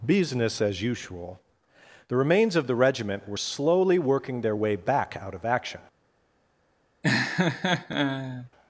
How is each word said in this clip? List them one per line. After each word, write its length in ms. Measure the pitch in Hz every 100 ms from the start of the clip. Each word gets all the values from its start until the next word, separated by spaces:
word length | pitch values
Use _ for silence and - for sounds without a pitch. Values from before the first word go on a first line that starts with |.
'BUSINESS 580 | 113 196 165 123 113 -
AS 200 | 104 90
USUAL' 580 | 117 - - 90 87 90 _ _ _ _ - - _
The 80 |
remains 400 | 123 139 185 226
of 100 | 170
the 80 | 127
Regiment 560 | 120 131 131 104 101 101
were 80 |
slowly 640 | 101 - - 147 180 190 180
working 440 | 135 135 135 123
their 120 | 110
way 220 | 104 107 101
back 420 | 90 135 101 -
out 140 | 95
of 100 | 92
action. 380 | 110 123 - - - _ _ _ _ _ _ _ _ _ _ _ 151 110 - - 175 - 185 170 - - 139 135 131 127 127 _